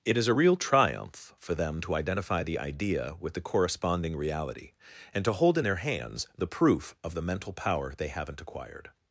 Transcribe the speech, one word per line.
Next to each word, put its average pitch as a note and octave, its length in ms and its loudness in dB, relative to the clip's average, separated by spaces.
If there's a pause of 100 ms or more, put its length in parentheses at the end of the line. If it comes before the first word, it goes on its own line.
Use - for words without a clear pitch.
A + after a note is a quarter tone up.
It A2+ 140 2
is A2+ 100 4
a A#2+ 60 4
real E3 240 6
triumph F#2+ 800 0
for - 160 -4
them D#2+ 280 0
to E2+ 120 -2
identify F2+ 480 0
the D#2+ 160 -2
idea D2 640 -4
with D2+ 140 -6
the - 80 -6
corresponding F2 760 0
reality D2+ 560 -4 (420)
and G2 120 -2
to A2 80 4
hold E3 240 4
in D3+ 80 0
their G2 140 2
hands C#2 600 -6
the D#2+ 100 0
proof - 560 2
of E2 120 -6
the E2 80 -4
mental F#2 320 -4
power C#2 420 -2
they D2+ 120 -4
haven't D2 340 -8
acquired. - 480 -14 (200)